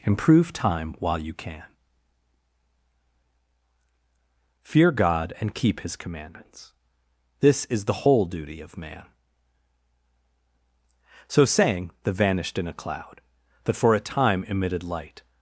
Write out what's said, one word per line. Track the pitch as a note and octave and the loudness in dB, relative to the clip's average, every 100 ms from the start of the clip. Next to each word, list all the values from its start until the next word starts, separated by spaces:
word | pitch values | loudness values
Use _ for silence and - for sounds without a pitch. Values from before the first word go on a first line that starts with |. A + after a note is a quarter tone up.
Improve | - G2+ - D#3+ E3+ | 0 2 6 6 4
time | - A2 E2 D#2+ - | -2 -2 -2 -6 -4
while | F2 E2 | -4 -2
you | D#2+ | -6
can. | D#2+ - D#2+ - _ _ _ _ _ _ _ _ _ _ _ _ _ _ _ _ _ _ _ _ _ _ _ _ _ _ _ _ _ | -10 -14 -16 -20 _ _ _ _ _ _ _ _ _ _ _ _ _ _ _ _ _ _ _ _ _ _ _ _ _ _ _ _ _
Fear | - D3+ E3+ | 0 4 4
God | B2 F2 E2 E2 - | 4 0 0 -4 -6
and | G#2+ | -8
keep | - A2+ - | -2 -2 -2
His | F2 - | -10 -12
commandments. | - D#2+ D#2+ E2+ - - - _ _ _ _ _ _ _ | -12 -12 -14 -20 -20 -20 -20 _ _ _ _ _ _ _
This | C#3+ C3+ - | 2 2 -4
is | A2+ | -4
the | G2+ G2 | -2 0
whole | C#3 C3 F2 | 2 4 2
duty | E2+ D2 D#2+ | -4 -10 -14
of | D#2 - | -14 -14
man." | D#2 D#2 - _ _ _ _ _ _ _ _ _ _ _ _ _ _ _ _ _ _ _ _ - _ | -14 -16 -20 _ _ _ _ _ _ _ _ _ _ _ _ _ _ _ _ _ _ _ _ -20 _
So | - C3+ | 2 4
saying, | - F3+ F2+ F2+ _ | 4 2 0 -6 _
the | - | -6
vanished | F#2+ G2+ F#2 E2 - | 0 2 2 -2 -6
in | E2+ | -6
a | |
cloud | E2 - C#2+ - - _ _ _ _ | -8 -10 -10 -12 -20 _ _ _ _
that | - A2+ | -4 2
for | A#2 G#2+ | 2 2
a | |
time | - - B2+ F#2+ | 0 0 2 0
emitted | F#2+ G2 F#2 F2 | -2 -2 -2 -4
light. | E2+ E2+ D2+ - _ _ | -6 -8 -10 -20 _ _